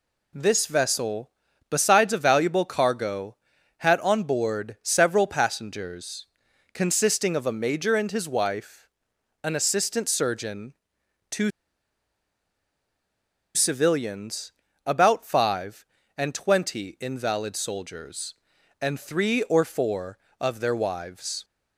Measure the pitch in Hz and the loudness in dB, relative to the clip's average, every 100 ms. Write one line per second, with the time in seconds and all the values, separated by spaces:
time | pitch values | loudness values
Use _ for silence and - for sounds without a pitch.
0 | _ _ _ 143 165 226 - 151 131 - | _ _ _ -2 0 2 2 2 2 0
1 | 113 107 123 _ _ _ _ 147 - 196 | -2 -4 -10 _ _ _ _ 0 6 6
2 | 214 214 139 139 170 175 180 - 127 120 | 6 2 4 4 4 0 0 2 2 2
3 | 110 98 98 _ _ _ _ _ 165 170 | -4 -4 -8 _ _ _ _ _ 2 4
4 | 185 220 151 127 113 107 107 - - - | 4 0 2 0 0 -2 -6 -10 -2 4
5 | 175 196 196 151 117 - 110 101 90 87 | 4 4 2 2 0 0 -10 -10 -10 -10
6 | - - - _ _ _ _ - 180 - | -12 -16 -18 _ _ _ _ -4 0 2
7 | 214 - 190 156 127 110 117 156 190 220 | 2 2 0 0 -2 -2 -2 -2 0 0
8 | 208 214 165 123 101 101 - - _ _ | 0 -4 -2 0 0 -2 -10 -20 _ _
9 | _ _ _ _ 160 156 - 202 - 233 | _ _ _ _ -4 -2 0 0 -2 -4
10 | 208 - 131 113 110 101 113 _ _ _ | -2 0 0 -2 -8 -10 -14 _ _ _
11 | _ _ _ - 208 - _ _ _ _ | _ _ _ -2 -2 -2 _ _ _ _
12 | _ _ _ _ _ _ _ _ _ _ | _ _ _ _ _ _ _ _ _ _
13 | _ _ _ _ _ - - 131 160 156 | _ _ _ _ _ -2 0 2 2 2
14 | 113 98 104 - - _ _ _ - 143 | -2 -8 -10 -10 -12 _ _ _ -4 4
15 | 190 226 - 147 113 95 98 - _ _ | 4 4 0 2 2 0 -6 -14 _ _
16 | _ - 143 - - 196 175 113 98 - | _ -6 -6 -4 2 2 2 -6 -8 -8
17 | 127 131 117 107 107 101 - 98 87 85 | -8 -4 -2 -2 -4 -6 -6 -6 -8 -14
18 | 71 - - - _ _ _ _ 139 143 | -14 -12 -14 -14 _ _ _ _ -6 -4
19 | - 156 208 240 - 165 160 - 120 101 | -6 -2 0 0 4 2 4 0 0 -2
20 | 92 101 _ _ 131 113 120 120 104 87 | -6 -14 _ _ -4 -2 -2 0 -2 -2
21 | 87 92 - - - _ _ | -10 -12 -10 -10 -12 _ _